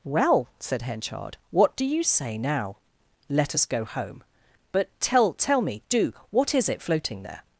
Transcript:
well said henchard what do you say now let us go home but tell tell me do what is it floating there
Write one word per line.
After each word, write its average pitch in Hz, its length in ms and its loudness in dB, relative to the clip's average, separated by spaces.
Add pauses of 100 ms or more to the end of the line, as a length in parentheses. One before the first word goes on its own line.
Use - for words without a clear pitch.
well 160 440 2 (120)
said 120 220 -4
henchard 110 560 -8 (140)
what 196 240 4
do 262 100 -2
you 302 160 0
say 131 380 -2
now 135 380 -2 (520)
let 143 240 2
us - 140 0
go 117 180 -2
home 101 380 -8 (500)
but - 160 0 (100)
tell 233 360 4
tell 277 260 0
me 117 300 -4
do 196 240 2 (160)
what 277 240 0
is 240 160 2
it 104 100 -4
floating 151 420 -4
there 80 200 -14 (160)